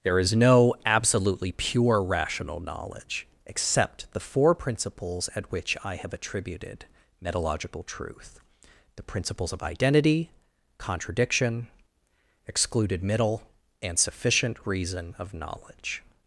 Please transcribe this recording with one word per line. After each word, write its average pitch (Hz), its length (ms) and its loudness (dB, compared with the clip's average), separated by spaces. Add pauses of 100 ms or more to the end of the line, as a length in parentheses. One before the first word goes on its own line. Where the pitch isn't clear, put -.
There 92 140 4
is 92 180 4
no 123 380 8 (120)
absolutely 104 640 2
pure 120 500 2
rational 85 580 -4
knowledge - 680 -10 (180)
except - 680 -2
the 104 60 -4
four 151 360 4
principles 95 840 -4
at 98 160 -6
which - 320 -4
I 98 120 -6
have - 180 -10
attributed - 720 -10 (360)
metalogical 85 640 -4
truth; - 560 -14 (560)
the - 80 -14
principles - 480 -4
of 92 100 -8
identity, 151 680 2 (460)
contradiction, 117 920 -2 (800)
excluded 95 560 0
middle, 107 400 0 (380)
and 87 180 -2
sufficient - 680 0
reason 90 520 -4
of 95 160 -8
knowledge. - 680 -10 (220)